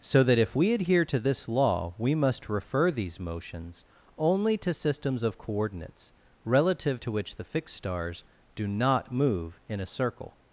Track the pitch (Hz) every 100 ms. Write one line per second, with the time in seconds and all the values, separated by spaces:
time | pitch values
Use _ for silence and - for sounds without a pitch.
0 | - 135 127 117 110 131 190 233 175 180
1 | 165 123 123 139 - 120 131 85 87 87
2 | 120 156 139 - - 104 - 135 175 131
3 | 92 82 87 82 - 87 85 - - _
4 | _ - 160 190 214 220 185 165 151 143
5 | 139 127 113 - - 104 107 92 80 -
6 | - _ _ _ 110 131 170 175 147 127
7 | - 107 101 - - 160 - - 98 90
8 | 85 85 - _ _ - 101 101 127 131
9 | - 127 143 95 82 - - 104 92 -
10 | 123 - - _ _